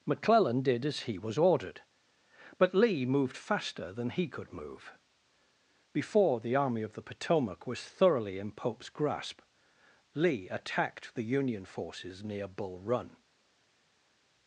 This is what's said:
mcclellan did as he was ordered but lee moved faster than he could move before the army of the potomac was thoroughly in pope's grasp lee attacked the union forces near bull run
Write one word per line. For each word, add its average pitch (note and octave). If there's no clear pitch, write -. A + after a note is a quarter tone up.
mcclellan D3
did C3
as D3
he G#2+
was G#2+
ordered D3
but F#3
lee F#3+
moved C3
faster -
than A#2+
he F3+
could -
move D2
before D#3
the A#2
army B2+
of G#2+
the A2+
potomac B2
was A#2+
thoroughly A2+
in G2+
pope's -
grasp -
lee C#3+
attacked -
the B2
union A#2
forces F#2
near G2+
bull F#2
run G2+